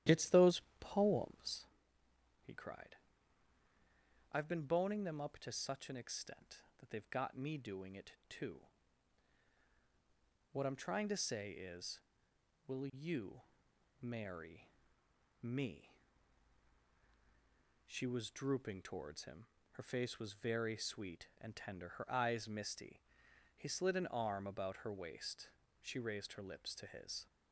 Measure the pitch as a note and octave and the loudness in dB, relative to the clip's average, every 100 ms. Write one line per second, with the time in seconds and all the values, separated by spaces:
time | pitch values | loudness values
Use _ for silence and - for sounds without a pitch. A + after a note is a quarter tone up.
0 | - E3 - F3+ F3+ F3 - - - - | 10 8 12 12 12 10 -4 -16 -2 4
1 | G#3 C#3+ - - - - - _ _ _ | 6 6 0 -8 -8 -8 -12 _ _ _
2 | _ _ _ _ - - - - - - | _ _ _ _ -14 -10 -10 -10 -14 -18
3 | - _ _ _ - _ _ _ - - | -20 _ _ _ -20 _ _ _ -20 -20
4 | _ - - D3+ D3+ E3+ C#3 E3+ F#3+ G#3 | _ -20 -2 -2 0 -2 4 4 4 0
5 | F#3+ D3+ C#3+ - - - - C3+ - B2+ | -2 -2 -6 -6 -6 -4 -4 -4 -6 -8
6 | - - - - - - - - - - | -6 -8 -8 -12 -16 -20 -20 -20 -8 -8
7 | - B2+ C3+ - C#3+ D#3 A2+ F#2+ F#2+ G2 | -4 -2 -2 -4 -4 -4 -6 -6 -8 -10
8 | - - _ - B2+ C#2+ - _ _ _ | -14 -20 _ -8 -8 -8 -18 _ _ _
9 | _ _ _ _ _ _ _ _ _ _ | _ _ _ _ _ _ _ _ _ _
10 | _ _ _ _ _ C3+ C3+ C3+ - F#3+ | _ _ _ _ _ 0 0 0 -2 0
11 | G#3 G3 - A2+ G2+ D2+ F#2 F2 - - | 0 0 0 -2 -4 -6 -8 -8 -8 -10
12 | _ _ _ _ _ _ - C3 C#3 C3+ | _ _ _ _ _ _ -6 -4 -4 -6
13 | D#3 D#3 F#2+ - - - _ _ _ _ | -2 -2 -2 -10 -18 -20 _ _ _ _
14 | A#2+ A#2 G2+ F2 E2 F2 - - - _ | -4 -2 -4 -6 -10 -14 -20 -20 -20 _
15 | _ _ _ _ A#2 B2+ B2+ C#2+ - - | _ _ _ _ -4 -2 -2 -6 -16 -20
16 | - _ - _ _ - - - _ _ | -20 _ -20 _ _ -20 -20 -20 _ _
17 | - - - - _ _ _ _ - - | -20 -20 -20 -20 _ _ _ _ -12 -4
18 | B2+ B2 A2 - C3+ C3+ A#2 F#2+ - F#2 | 0 0 -4 -4 0 2 0 -8 -6 -6
19 | D2 D#2+ - D#2+ A2+ _ _ - - B2+ | -6 -10 -12 -14 -18 _ _ -14 -2 0
20 | B2 - A2 - A#2+ A2+ A2+ A2 - - | 0 -2 -8 -4 0 2 2 -2 -4 -4
21 | F#2+ E2 - - A2+ - - F#2 F2 - | -6 -8 -14 -12 -10 -8 -8 -6 -8 -8
22 | - B2+ A#2+ A#2 A2 G#2+ G#2 - - - | -2 2 2 0 -2 -4 -4 -8 -12 -16
23 | _ - - - - - D3 - F#3 F#3 | _ -20 -20 -20 -20 -12 -6 0 2 2
24 | F3+ A#2+ A2 G2 G2 G2 F#2+ G2 A2+ G2 | 0 0 0 0 -2 -2 -4 -4 -6 -6
25 | E2+ - - - - - _ _ - C3+ | -8 -6 -8 -8 -14 -20 _ _ -6 -4
26 | A2+ G#2 - - F#2+ D#2+ - - G2+ - | -2 -4 -6 -8 -8 -8 -8 -8 -10 -12
27 | - - - _ _ | -8 -10 -10 _ _